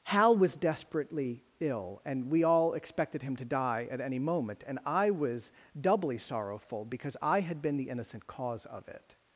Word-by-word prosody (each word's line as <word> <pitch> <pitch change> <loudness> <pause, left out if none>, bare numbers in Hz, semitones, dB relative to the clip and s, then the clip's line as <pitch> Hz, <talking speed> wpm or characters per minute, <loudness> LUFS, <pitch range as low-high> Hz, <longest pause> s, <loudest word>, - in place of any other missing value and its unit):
Hal 220 +3 +7
was 185 -4 +5
desperately 150 -6 -2 0.2
ill 110 - -3
and 130 -1 -3
we 165 +1 +5
all 165 0 +6
expected 160 -1 -3
him 135 0 -4
to 130 0 -9
die 120 -3 0
at 130 - -4
any 130 -1 -3
moment, 140 -8 -1
and 135 -2 -6
I 200 +3 +4
was 120 - -2 0.3
doubly 175 - +3
sorrowful, 105 -2 -6
because 125 +4 -7
I 195 - +4
had 170 -5 -5
been 145 -2 0
the 135 -1 -4
innocent 120 -4 -8
cause 120 -4 -6
of - - -13
it. - - -17
135 Hz, 180 wpm, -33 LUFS, 120-165 Hz, 0.3 s, Hal